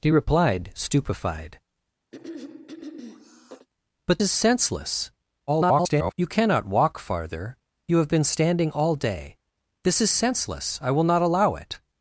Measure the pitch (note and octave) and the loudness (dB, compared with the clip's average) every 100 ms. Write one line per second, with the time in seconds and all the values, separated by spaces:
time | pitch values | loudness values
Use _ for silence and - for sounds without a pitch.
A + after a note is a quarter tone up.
0 | D3+ D#3 - D#3 E3 F#2 F2+ - - D3 | 4 4 4 2 4 0 -6 -10 0 0
1 | - F#2+ F#2 D#2+ E2+ - _ _ _ _ | 0 -4 -4 -6 -12 -18 _ _ _ _
2 | _ - - D#4 - - - D#4+ C#4+ - | _ -18 -16 -14 -16 -18 -18 -16 -14 -14
3 | A#3 G3+ - - _ - _ _ _ _ | -16 -18 -20 -20 _ -20 _ _ _ _
4 | - F3 G2+ - A3 B3 - D#2 D#2 - | -2 0 0 2 2 2 0 -4 -6 -8
5 | - _ _ _ - D#3 F3+ - F3 D3 | -8 _ _ _ -2 2 4 4 2 0
6 | E3+ - F3 - A3+ C3+ G2 G2+ D#3 - | 0 -4 -2 0 2 2 0 2 2 -2
7 | - F2 E2 E2 G#2 - _ _ - E3+ | -6 -6 -4 -6 -8 -12 _ _ 0 2
8 | D#3 E3 D3 - D#3+ F3 D#3+ D3+ D#3+ D3 | 4 2 2 2 2 2 0 0 0 0
9 | A#2 F2+ C#2+ - _ _ _ _ F3+ - | -2 -4 -10 -18 _ _ _ _ -2 2
10 | G#3+ - A#3 B3+ - D2 - - C3 C#3+ | 0 2 0 -2 -6 -8 -8 -6 -2 2
11 | E3 E3+ E3+ F3 G3+ D#2+ - - _ _ | 2 2 2 2 2 0 -10 -18 _ _